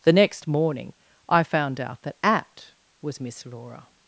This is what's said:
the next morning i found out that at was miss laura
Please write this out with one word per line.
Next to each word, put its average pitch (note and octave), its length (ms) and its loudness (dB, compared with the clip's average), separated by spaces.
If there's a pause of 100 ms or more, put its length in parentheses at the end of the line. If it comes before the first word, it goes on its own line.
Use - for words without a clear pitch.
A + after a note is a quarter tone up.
the E3 100 6
next F#3+ 340 4
morning D3 460 -2 (360)
i E3+ 140 4
found C#3+ 360 -2
out B2 240 -10
that - 200 -10
at - 500 -2 (280)
was D3 180 -10
miss B2 260 -12
laura A#2+ 440 -18 (180)